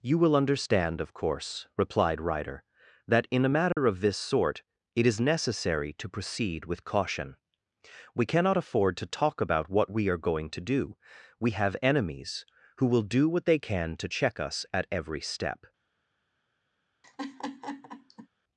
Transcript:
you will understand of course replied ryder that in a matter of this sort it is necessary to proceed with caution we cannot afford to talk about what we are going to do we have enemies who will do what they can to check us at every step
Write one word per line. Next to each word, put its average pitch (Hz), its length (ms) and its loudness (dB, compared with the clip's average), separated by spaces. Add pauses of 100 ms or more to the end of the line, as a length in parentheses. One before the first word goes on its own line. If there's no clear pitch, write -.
you 135 160 2
will 165 180 6
understand 107 640 2
of 80 140 -6
course - 540 -4 (100)
replied 87 440 2
ryder 78 420 -4 (440)
that 117 220 4
in 127 160 2
a 135 100 2
matter 156 320 0
of 95 160 2
this 101 160 2
sort 90 460 0 (320)
it 120 120 4
is 110 140 4
necessary 101 760 0
to - 140 -12
proceed 92 580 -6
with 85 180 -6
caution 78 500 -2 (800)
we 120 120 2
cannot 185 300 2
afford 98 420 2
to - 80 -6
talk - 340 -2
about 82 280 0
what 98 220 2
we 104 180 0
are 90 200 0
going 78 220 -2
to - 100 -10
do 107 360 -2 (440)
we 117 120 2
have 98 300 0
enemies 104 640 -2 (320)
who 131 100 2
will 120 160 4
do 123 260 2
what 170 160 -2
they 160 140 4
can 82 380 -2
to 95 120 -6
check - 320 -2
us - 320 -6
at 95 200 -2
every 78 300 -4
step - 460 -6 (3000)